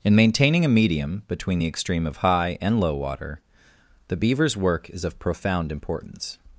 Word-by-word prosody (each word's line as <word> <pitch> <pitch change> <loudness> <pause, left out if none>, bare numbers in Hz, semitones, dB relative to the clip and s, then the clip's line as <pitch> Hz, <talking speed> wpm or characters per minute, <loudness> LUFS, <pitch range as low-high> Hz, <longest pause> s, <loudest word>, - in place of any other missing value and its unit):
In 105 +1 +5
maintaining 140 +10 +6
a - - +2
medium 100 - +2
between 90 -2 -3
the 80 -1 0
extreme 80 +2 -3
of 75 - -7
high 90 -1 +1
and 105 +5 +1
low 80 -6 0
water, 70 -1 -8 0.7
the - - -3
beaver's 130 +2 +1
work 90 -4 -1
is - - -11
of - - -6
profound 90 -5 -3
importance. 65 -3 -8
90 Hz, 175 wpm, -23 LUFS, 80-110 Hz, 0.7 s, maintaining